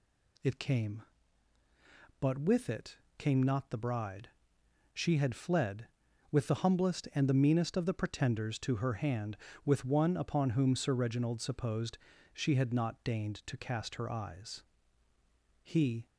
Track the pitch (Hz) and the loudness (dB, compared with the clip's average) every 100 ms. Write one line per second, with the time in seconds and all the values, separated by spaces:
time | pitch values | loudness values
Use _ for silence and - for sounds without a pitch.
0 | _ _ _ _ 139 - - 127 107 107 | _ _ _ _ -2 -2 -2 0 -2 -6
1 | - _ _ _ _ _ _ _ - - | -12 _ _ _ _ _ _ _ -20 -20
2 | - _ 135 131 156 240 - 110 - - | -20 _ -2 0 2 2 2 -6 -8 -20
3 | _ - 151 131 131 135 - 117 120 120 | _ -4 2 4 4 0 -2 -6 -4 -2
4 | 104 95 117 _ _ _ _ _ _ - | -4 -10 -16 _ _ _ _ _ _ -4
5 | - 156 139 - - 175 107 104 113 _ | 2 2 2 -2 0 0 0 -4 -14 _
6 | _ _ _ 147 - - 185 180 185 170 | _ _ _ 0 2 2 4 4 2 -2
7 | - 147 135 135 143 165 165 190 170 - | -4 0 4 6 6 4 2 0 -2 -2
8 | - - 131 110 110 104 - 113 127 104 | -4 0 0 2 -4 -6 -4 -2 -2 -2
9 | 147 117 104 104 - - - 139 127 147 | -2 -2 -4 -8 -14 -8 0 0 2 2
10 | 160 175 - 147 135 113 131 127 - 127 | 2 0 0 0 2 2 2 2 0 0
11 | 120 120 117 117 - 123 120 110 117 - | 0 -2 -4 -4 -6 -4 -4 -2 -4 -8
12 | - - - - - 131 127 123 113 - | -20 -20 -20 -4 0 2 2 0 0 -4
13 | - 113 107 101 - 131 - 120 - - | -4 -2 -2 -6 -10 -10 -6 -6 -6 -8
14 | 117 117 98 85 107 - _ _ _ _ | -6 -6 -6 -12 -14 -16 _ _ _ _
15 | _ _ _ _ _ _ - 165 139 117 | _ _ _ _ _ _ -2 0 2 -2
16 | - | -8